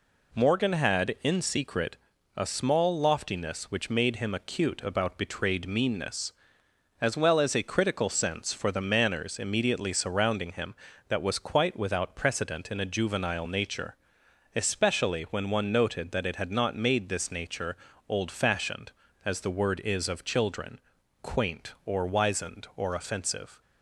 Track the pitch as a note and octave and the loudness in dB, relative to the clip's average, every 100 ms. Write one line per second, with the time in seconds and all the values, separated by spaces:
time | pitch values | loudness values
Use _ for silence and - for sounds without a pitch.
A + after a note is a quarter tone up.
0 | _ _ _ - C3 F3+ G3+ F3 B2+ F#2+ | _ _ _ 4 4 6 2 4 4 4
1 | F#2+ - C3+ F#3 - D3+ C3+ F#2 E2 - | 2 0 0 0 0 -2 -2 -2 -2 -6
2 | _ _ _ - F#2+ - B2+ D#3 F3 E3+ | _ _ _ -6 -4 -2 2 2 2 2
3 | D3+ D3+ - F#2 D#2+ - - G2 - A2+ | 2 2 0 -4 -4 -6 -4 -6 0 4
4 | B2 A2+ A2+ G2+ - - D#3 - G2+ G2 | 2 2 -4 -4 -4 0 0 0 -2 0
5 | F#2 - - - G2+ F#2 F2 G#2 B2+ G2+ | 0 -2 -6 0 0 0 0 0 0 0
6 | - - - _ _ _ _ _ _ _ | -6 -6 -8 _ _ _ _ _ _ _
7 | A#2 D3+ D#3+ D#3+ C#3+ A#2+ - - F#3+ - | -2 4 4 6 4 2 2 2 2 2
8 | G2+ - G2 D#2+ - - G#2+ F#2+ F#2+ A2 | 0 2 0 -2 -8 -2 -2 0 2 4
9 | A2+ E2 D#2 - G#2 G#2+ A#2+ A#2+ F#2+ F2+ | 4 0 -6 -8 -2 0 2 0 0 -2
10 | F#2+ F#2 A2 G#2+ F2 F2+ E2+ - - - | 0 2 2 2 -6 -8 -10 -10 -20 -20
11 | _ G#2 F#2+ - - D3 F3 - G2 F#2+ | _ -2 0 -2 0 2 2 0 -2 0
12 | F2+ - C#3 - G#2+ D#2+ - G2 F#2+ F2+ | -2 0 0 0 -4 -6 -6 -4 -4 -2
13 | A2+ G2+ F2+ E2+ E2 F#2 G2+ - F2 - | 0 0 -2 -2 -2 -2 -2 -6 -8 -12
14 | _ _ _ _ _ A#2+ - - G#3 - | _ _ _ _ _ -2 -2 2 2 4
15 | G#2+ E2 D#2 G#2 G2 G#2 G#2 A2+ A2+ - | 0 0 -2 -2 0 0 2 2 2 0
16 | E2 F#2+ F#2 F2 F2+ G#2+ A#2+ - A#2+ B2+ | -4 -4 -4 -4 -2 0 0 0 0 0
17 | F#2 F2+ - F2+ E2 - E2+ - - - | 0 -4 -4 -6 -8 -6 -6 -8 -16 -20
18 | - G#2 F2+ - A#2+ F#2+ - - - _ | -4 -4 -2 0 0 2 -4 -8 -14 _
19 | _ _ G#2 F#2 G2 F#2 G2+ F#2 G#2+ F#2+ | _ _ -4 -2 -2 0 0 0 -2 -2
20 | F2 F2 - B2+ G#2+ - - B2 _ _ | -2 -4 -2 0 0 -2 -10 -14 _ _
21 | _ _ - - G2+ D#2 - - - G2 | _ _ -2 0 0 -4 -16 -12 -4 -2
22 | F2+ G#2 G#2 G2+ F2 F#2 - - G2 F2 | 2 4 4 2 -6 -12 -16 -6 -4 -4
23 | - G#2 - - - - _ _ | -4 -4 -4 -6 -12 -18 _ _